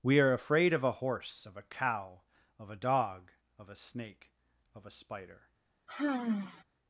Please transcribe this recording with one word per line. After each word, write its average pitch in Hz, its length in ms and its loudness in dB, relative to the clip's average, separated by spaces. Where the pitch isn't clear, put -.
We 135 160 6
are 135 140 8
afraid 165 400 4
of 135 100 0
a 123 100 2
horse, - 520 -6
of 101 100 -18
a 101 60 -12
cow, 101 600 -4
of 104 140 -14
a 107 40 -10
dog, 104 600 -2
of 104 100 -20
a 101 80 -18
snake, - 560 -12
of 101 140 -20
a 98 60 -16
spider. 92 560 -14